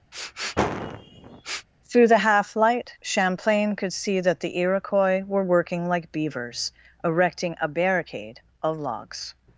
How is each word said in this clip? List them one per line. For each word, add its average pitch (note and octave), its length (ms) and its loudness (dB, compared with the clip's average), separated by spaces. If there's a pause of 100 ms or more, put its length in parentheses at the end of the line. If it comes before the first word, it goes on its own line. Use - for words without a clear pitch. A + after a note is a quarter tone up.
(1900)
Through A#3+ 220 6
the G#3 160 6
half G#3 320 2
light A3+ 460 0
Champlain G#3 720 0
could F#3 160 -4
see G3 280 -2
that F3 200 0
the E3+ 160 -4
Iroquois F#3+ 720 0
were G3 180 0
working F3 420 0
like F3 260 -2
beavers C3 600 -6 (320)
erecting E3+ 560 0
a D#3+ 80 0
barricade D3+ 720 -2 (220)
of D#3+ 160 -2
logs. A#2 560 -8 (240)